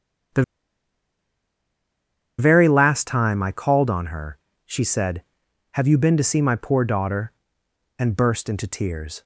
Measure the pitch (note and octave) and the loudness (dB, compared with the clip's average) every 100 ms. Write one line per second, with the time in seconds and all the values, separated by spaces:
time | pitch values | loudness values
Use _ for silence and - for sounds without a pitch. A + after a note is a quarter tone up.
0 | _ _ _ - C3 _ _ _ _ _ | _ _ _ -2 -2 _ _ _ _ _
1 | _ _ _ _ _ _ _ _ _ _ | _ _ _ _ _ _ _ _ _ _
2 | _ _ _ - C#3+ E3 E3+ C#3+ C#3+ C#3+ | _ _ _ 0 4 6 6 6 4 2
3 | - B2+ A2+ G2+ F#2+ - - C#3 C3 F2+ | -2 0 0 0 -4 -4 0 2 2 -2
4 | E2+ D#2+ D2+ C#2+ _ _ _ - A#2 - | -6 -8 -10 -14 _ _ _ -6 -4 -2
5 | F#2+ E2+ _ _ _ _ _ - C3+ D3 | -4 -6 _ _ _ _ _ -2 2 2
6 | D#3+ D#3+ C#3 D#3 C#3+ A#2 - C3+ A#2 G2+ | 2 2 0 0 0 -2 -2 -2 0 -2
7 | F#2+ G2+ A2 _ _ _ _ _ _ - | -2 -4 -6 _ _ _ _ _ _ -4
8 | B2 G2+ B2 A2+ - G#2 G2+ - G2 D#2+ | -4 0 0 -2 -6 -6 -8 -6 -6 -6
9 | D#2 - | -10 -14